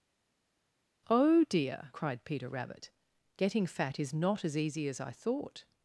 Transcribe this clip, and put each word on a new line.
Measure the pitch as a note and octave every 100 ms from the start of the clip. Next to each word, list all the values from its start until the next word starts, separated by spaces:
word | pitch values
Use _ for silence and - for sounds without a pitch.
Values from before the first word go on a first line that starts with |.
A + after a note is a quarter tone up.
| _ _ _ _ _ _ _ _ _ _ -
"Oh, | A#3 D4 E4 D#4
dear!" | F3+ C3+ - C3+
cried | - D#3 A#2+
Peter | - C#3+ B2
Rabbit. | C3 A#2+ - - _ _ _ _ -
"Getting | G3 A3
fat | F3+ - C#3+ C#3
is | C#3+
not | D#3 F3+ G#3
as | E3+
easy | D3 D#3 D3+ C#3+
as | C3
I | C3
thought!" | - A3 C#4 C#4+ - - _